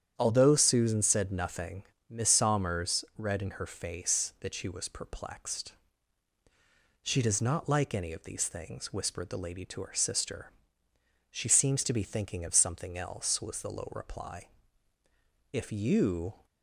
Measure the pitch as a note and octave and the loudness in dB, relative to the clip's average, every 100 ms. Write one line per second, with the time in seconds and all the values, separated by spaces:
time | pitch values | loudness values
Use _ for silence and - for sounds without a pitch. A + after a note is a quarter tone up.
0 | _ - B2 A#2+ C#3 D3+ - B2 A#2 A2 | _ 0 4 8 8 8 6 6 4 4
1 | - G#2+ G2 F#2 F2 - E2+ F#2 - _ | 4 2 2 -2 -2 -4 -8 -10 -14 _
2 | _ A2+ A2 - A2 G#2+ F2+ E2+ E2+ - | _ -2 4 4 4 2 0 -2 -2 -4
3 | - - G#2+ G2 G2 - F2+ - F2 E2+ | -4 -6 -2 -2 -2 -6 -10 -8 -8 -6
4 | - - - _ F#2+ - G2 F2+ - - | -2 0 -2 _ -8 -6 -8 -8 -10 -10
5 | - - - - - - - - _ _ | -12 -10 -10 -12 -8 -8 -10 -18 _ _
6 | _ _ _ _ _ _ _ _ _ _ | _ _ _ _ _ _ _ _ _ _
7 | - C#3 A#2 G2+ A#2 D#3+ - D3 C#3 G2+ | -2 0 2 2 0 0 2 0 2 -2
8 | E2+ D#2+ - G2 - F2 D#2+ C3 - G#2 | -4 -10 -10 -6 -6 -6 -10 -10 -6 -4
9 | - - F2+ G2+ F2 F2+ F2+ - F#2+ - | -4 -6 -8 -6 -8 -8 -10 -10 -8 -2
10 | - - - - - _ _ _ _ _ | -2 -2 -4 -8 -14 _ _ _ _ _
11 | _ _ _ - A#2 - C3+ C#3 - A#2 | _ _ _ -8 4 4 6 0 0 0
12 | G2 A2 G2+ F2+ E2+ - F2+ E2+ F#2 F2 | -2 -4 -4 -6 2 4 4 -2 -10 -8
13 | F2 - - - G2 - G2 G2+ - - | -8 -6 -4 -2 -4 -8 -8 -8 -8 -10
14 | - - - F2+ - _ _ _ _ _ | -10 -10 -10 -12 -16 _ _ _ _ _
15 | _ _ _ _ _ - - G#2 A2 G#3+ | _ _ _ _ _ -8 -4 -2 2 4
16 | C3 F2 F2 - _ _ | 4 2 -4 -8 _ _